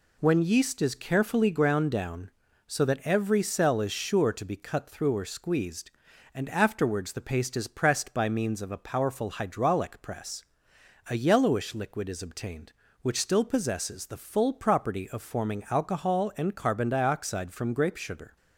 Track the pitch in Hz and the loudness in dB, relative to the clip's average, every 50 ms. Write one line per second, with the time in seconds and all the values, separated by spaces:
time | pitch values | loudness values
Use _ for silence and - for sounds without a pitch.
0 | _ _ _ _ 147 156 165 165 170 170 220 254 262 - - - 156 131 - - | _ _ _ _ 4 4 6 6 4 4 4 2 2 0 -2 -2 -2 -2 -2 -4
1 | - - 170 196 214 - - 233 220 214 165 151 151 143 147 151 156 151 123 104 | -4 2 2 2 2 2 2 2 2 2 4 4 4 4 4 2 2 2 0 -2
2 | 92 85 85 87 95 - _ _ _ _ _ _ _ _ - - 147 131 135 - | -2 -4 -6 -10 -12 -14 _ _ _ _ _ _ _ _ 0 0 2 2 2 0
3 | - 147 185 208 202 196 214 208 190 - - - 170 151 127 107 107 101 - - | 0 0 2 2 2 2 2 2 2 0 0 2 4 4 4 2 0 -2 -4 -6
4 | - - - 190 156 113 104 - 107 95 104 - - - - 143 - - - - | -4 0 2 4 4 2 0 -2 -8 -8 -8 -10 -8 -4 -4 -4 -4 -6 -6 -2
5 | 156 143 120 104 92 - - - - 175 175 143 95 87 80 - - - _ _ | 0 0 0 0 -4 -6 -10 -10 -4 -2 -2 -2 -2 -4 -6 -12 -16 -16 _ _
6 | _ _ - - - - _ 135 135 135 - 170 208 214 214 - 156 120 107 101 | _ _ -20 -20 -20 -14 _ -8 -8 -4 2 2 2 2 4 2 0 2 2 -2
7 | 92 - - 123 - - 135 127 123 127 - 123 107 - _ - - 151 143 - | -4 -4 -10 -10 -6 -2 -2 0 0 0 -4 -6 -6 -6 _ 2 2 2 4 2
8 | - - _ 120 110 107 110 113 113 110 110 104 104 92 101 98 _ - - 127 | -4 -4 _ 0 0 0 0 0 0 0 -2 -4 -4 -8 -8 -10 _ -4 -2 0
9 | 135 135 127 - 117 101 - - 110 92 - 101 120 151 180 165 113 - - - | 0 0 0 -4 -6 -6 -4 -6 -8 -6 -2 0 2 2 2 2 0 -4 -8 -16
10 | - - 101 - - - - - - _ _ _ _ _ _ _ - - _ _ | -12 -12 -12 -12 -10 -12 -12 -14 -14 _ _ _ _ _ _ _ -20 -20 _ _
11 | _ - 123 117 120 160 202 254 269 214 135 101 - - - 110 101 - - 104 | _ -4 -4 0 4 4 6 6 6 4 2 0 -2 -4 -8 -8 -8 -6 -6 -6
12 | 101 92 92 82 95 82 - - - 98 82 78 78 - _ _ _ _ _ _ | -6 -6 -6 -8 -10 -12 -10 -10 -10 -10 -10 -10 -14 -20 _ _ _ _ _ _
13 | _ 127 120 - - - 185 208 233 233 - 254 180 127 95 87 - - 104 - | _ -2 -2 -2 -2 2 2 2 2 2 -2 -2 0 -2 -2 -4 -6 -8 -10 -12
14 | - _ 110 - - - - 208 226 269 269 - - 220 190 143 - 120 95 95 | -12 _ -14 -14 -14 -2 0 2 2 2 0 0 2 2 2 4 2 -2 -4 -4
15 | 92 - - 117 - - - 120 110 107 107 104 - - 120 143 156 - 190 160 | -6 -6 -10 -10 -10 -6 -4 -2 -2 -2 -4 -6 -4 -2 -2 -2 0 0 -6 -2
16 | - 185 185 180 202 214 - - 151 190 202 - - 120 107 107 120 120 131 135 | 0 0 2 2 0 -2 -2 -2 -4 -4 -4 -2 0 0 0 2 0 0 2 2
17 | 127 131 147 - - - - 95 92 87 - - 123 117 117 127 147 175 - - | 2 2 0 0 -4 -6 -4 -4 -6 -6 -6 -4 -4 -2 0 0 0 0 0 -6
18 | - - 87 78 - - _ _ _ _ _ | -10 -10 -10 -10 -12 -20 _ _ _ _ _